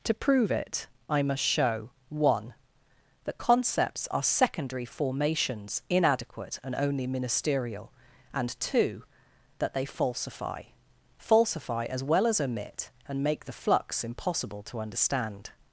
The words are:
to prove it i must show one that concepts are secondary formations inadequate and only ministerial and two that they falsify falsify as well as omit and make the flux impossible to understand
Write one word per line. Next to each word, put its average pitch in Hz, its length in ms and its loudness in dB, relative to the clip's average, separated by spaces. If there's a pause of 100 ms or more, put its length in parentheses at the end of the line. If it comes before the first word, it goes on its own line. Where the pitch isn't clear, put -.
to 220 100 0
prove 262 340 4
it - 380 -2 (200)
i 147 140 2
must 139 220 0
show 113 460 0 (200)
one 131 460 2 (720)
that - 140 -4
concepts - 760 2
are 139 120 0
secondary 131 640 0
formations 135 1040 -2
inadequate 151 720 0
and 135 140 -4
only 139 280 0
ministerial 127 880 -2 (420)
and 123 280 -2
two 120 420 2 (560)
that 127 140 0
they 135 120 -2
falsify 117 800 -4 (540)
falsify 135 680 2
as 127 180 -4
well 165 260 2
as 220 100 0
omit 120 520 -4 (180)
and 139 160 -2
make 151 200 0
the 127 80 -10
flux - 520 0
impossible 113 580 -4
to 120 160 -8
understand 107 720 -2 (220)